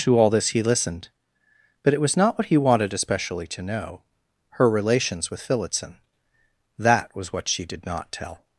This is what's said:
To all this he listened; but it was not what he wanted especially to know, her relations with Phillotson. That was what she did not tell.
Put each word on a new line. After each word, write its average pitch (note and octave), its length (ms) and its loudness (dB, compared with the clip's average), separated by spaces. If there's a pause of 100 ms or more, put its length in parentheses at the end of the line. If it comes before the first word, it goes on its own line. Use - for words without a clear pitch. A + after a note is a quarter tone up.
To B2 160 4
all G#2+ 140 6
this G#2+ 180 2
he A2+ 140 0
listened; G#2 460 -2 (720)
but C#3+ 100 4
it D3 80 -2
was C#3+ 160 0
not G3 180 2
what F#3+ 120 -4
he E3 100 2
wanted A#2 340 4
especially F#2 540 -4
to - 160 -12
know, F#2 400 -8 (560)
her B2+ 100 6
relations G#2+ 640 0
with - 140 -12
Phillotson. F2 560 -4 (800)
That A2 360 2
was F#2+ 200 -8
what - 160 -4
she F2+ 160 -4
did E2 200 -12
not F2 240 -8
tell. - 360 -14 (120)